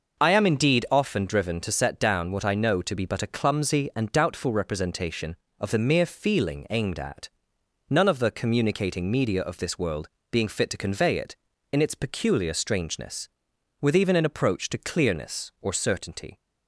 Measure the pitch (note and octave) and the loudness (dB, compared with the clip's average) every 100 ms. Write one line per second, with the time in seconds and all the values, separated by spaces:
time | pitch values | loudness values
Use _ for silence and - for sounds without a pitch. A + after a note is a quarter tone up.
0 | _ _ D#3 G#3 G3+ C#3 D3 B2 - C#3 | _ _ 4 6 6 4 4 4 4 2
1 | C3+ G#2 F#2+ G#2 F2+ E2+ - - A#2+ - | 2 -2 2 0 0 -4 -4 0 0 2
2 | A#2 F#2+ E2+ G2 G#2 G2+ A2+ F#2+ - F#2+ | 0 2 -2 -2 0 2 2 0 -2 -4
3 | F#2 G2 - - D3 D3 D3 D3 C#3 - | -2 -4 -4 0 0 0 0 0 -2 -4
4 | A2 D#3 D#3+ - C3+ G#2+ F#2+ G2 F2+ - | 0 0 0 -2 -2 -2 -2 -2 -4 -2
5 | F2 - D#2 E2 _ _ G#2 A2+ A#2+ E3 | -6 -6 -8 -10 _ _ -2 0 2 2
6 | F3 - G#3 G3+ F2+ C#2+ - A2+ G#2 D#2+ | 0 -2 0 2 0 -4 -4 -2 -2 -4
7 | C#2 - - _ _ _ _ _ _ D3 | -8 -12 -18 _ _ _ _ _ _ 4
8 | G3 C#3 A#2 - A#2+ A#2 A2 - G2 F#2 | 4 2 0 0 0 2 2 0 -4 -2
9 | F2+ B2+ B2 F#2 F2 F2 F2 - E2+ D2+ | -2 0 0 0 -4 -6 -8 -4 -4 -4
10 | D#2 _ _ A#2 G#2+ - A#2+ G2 G2+ G2 | -8 _ _ 0 0 -2 -2 -2 -4 0
11 | F3 F2 - - _ _ _ C#3+ D3+ - | 0 0 -6 -16 _ _ _ 0 0 -2
12 | C3+ - A3+ D3 E2+ D#2+ - G2+ E2 - | -8 -2 0 2 0 -4 -2 -2 -2 -8
13 | - - - _ _ _ _ _ C#3+ F3 | -10 -12 -12 _ _ _ _ _ 2 4
14 | F#3+ F3+ D#3 - A#2+ F2+ - A#2 - - | 4 4 2 0 0 0 -4 -6 -4 0
15 | B2+ E2 - - - _ G2 - A#2+ F2+ | 2 0 -6 -10 -12 _ -6 -2 -2 -2
16 | - - - - _ _ | -6 -14 -16 -18 _ _